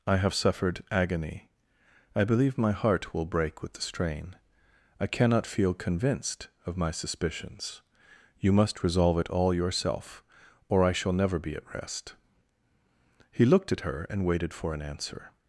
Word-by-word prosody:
I 95 -1 +5
have 95 +1 +2
suffered 95 -2 +1
agony; 90 -5 -1 0.7
I 105 - +4
believe 130 +6 +3
my 110 -4 +3
heart 100 - +1
will 80 - -2
break 80 -1 -2
with - - -10
the - - -13
strain.... 85 +1 -4 0.6
I - - -1
cannot 115 -2 +3
feel 95 -3 +1
convinced 90 -1 -2 0.2
of 90 0 -6
my 80 -2 0
suspicions; - - -5 0.6
you 100 - +3
must 105 +1 +4
resolve 85 -1 +4
it 85 - -1
all 90 0 +3
yourself, 90 +1 -2 0.4
or 95 -1 +5
I 90 - +5
shall 95 +1 0
never 95 -1 +2
be 75 0 -7
at - - -12
rest." - - -8 1.2
He 120 - +5
looked 190 +8 +5
at - - 0
her - - -5
and 100 -3 -2
waited 85 -2 0
for 80 - -5
an 75 - -7
answer. 75 0 -8
90 Hz, 165 wpm, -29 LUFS, 85-100 Hz, 1.2 s, I